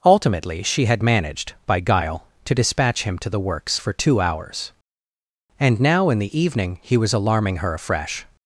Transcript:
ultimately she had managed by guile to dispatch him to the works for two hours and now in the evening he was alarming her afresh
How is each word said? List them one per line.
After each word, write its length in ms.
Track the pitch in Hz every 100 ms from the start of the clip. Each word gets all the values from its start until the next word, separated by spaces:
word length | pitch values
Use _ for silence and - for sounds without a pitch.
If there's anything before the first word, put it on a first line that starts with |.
ultimately 580 | 180 202 143 87 90 82
she 220 | 98 -
had 180 | 117 117
managed 500 | 113 113 76 73 - - -
by 120 | 90
guile 480 | 92 95 78 80 - _
to 100 | -
dispatch 480 | 123 117 - 127 -
him 140 | 107 90
to 100 | 104
the 100 | 101
works 380 | 95 78 - -
for 160 | -
two 260 | - 156 117
hours 520 | 87 80 - - - _ _ _ _ _ _ _ _ _
and 200 | 139 110
now 300 | 143 175 190
in 80 | 107
the 180 | 101 156
evening 420 | 175 120 90 87
he 160 | - 120
was 160 | 110
alarming 440 | 113 104 110 101 90
her 160 | 95
afresh 520 | 80 - 82 76 - - _